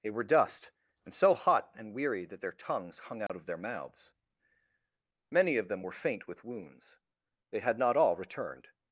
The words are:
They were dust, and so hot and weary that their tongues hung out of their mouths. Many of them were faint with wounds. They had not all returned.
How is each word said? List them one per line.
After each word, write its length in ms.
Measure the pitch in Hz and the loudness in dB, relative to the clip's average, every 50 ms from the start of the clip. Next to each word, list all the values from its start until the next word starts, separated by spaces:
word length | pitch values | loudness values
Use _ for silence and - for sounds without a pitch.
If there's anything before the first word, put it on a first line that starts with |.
| - | -6
They 60 | 107 | -4
were 140 | 104 117 117 | -4 -4 2
dust, 480 | 101 156 156 110 - - - - - _ _ _ _ _ _ _ | 4 6 6 6 4 0 -6 -6 -8 _ _ _ _ _ _ _
and 80 | - - | -10 0
so 220 | - 185 196 175 | 4 6 6 6
hot 360 | - - 185 165 - - _ _ | 6 4 4 4 4 2 _ _
and 160 | - 113 107 104 | -14 -14 -10 -6
weary 320 | 127 143 143 113 92 87 | -4 -2 -2 -2 -2 -4
that 160 | 85 101 90 | -8 -10 -8
their 100 | - 92 | -8 -8
tongues 560 | - - - - 151 113 90 87 - - - | -8 -8 -6 -4 -4 -4 -6 -8 -12 -14 -12
hung 140 | - 123 113 | -12 -8 -6
out 140 | 107 101 92 | -6 -6 -6
of 100 | 90 78 | -8 -6
their 120 | 85 85 | -8 -8
mouths. 560 | 82 92 113 120 85 69 - _ - - - _ _ _ _ _ _ _ _ _ _ _ _ _ _ _ _ _ _ _ _ _ _ _ _ | -6 -6 -8 -6 -8 -8 -10 _ -16 -18 -18 _ _ _ _ _ _ _ _ _ _ _ _ _ _ _ _ _ _ _ _ _ _ _ _
Many 280 | 143 175 190 175 143 | 2 2 4 4 2
of 100 | 117 101 | 0 0
them 160 | 90 104 92 | -2 -6 -6
were 240 | 95 92 - - - | -6 -10 -10 -4 -4
faint 240 | 156 117 - - | -4 -4 -4 -8
with 160 | - 87 - - | -12 -12 -12 -10
wounds. 560 | 113 123 110 87 71 65 64 - - - _ _ _ _ _ _ _ _ _ _ _ | -10 -10 -10 -12 -14 -18 -20 -20 -20 -20 _ _ _ _ _ _ _ _ _ _ _
They 100 | - 107 | -6 -2
had 200 | 98 123 110 117 | 0 0 2 4
not 160 | 127 123 120 | 4 4 6
all 200 | 143 160 104 85 | 6 6 4 4
returned. 520 | 85 92 - - - 113 78 65 64 - - _ _ _ _ | 0 -4 -8 -6 -6 -6 -6 -8 -12 -16 -20 _ _ _ _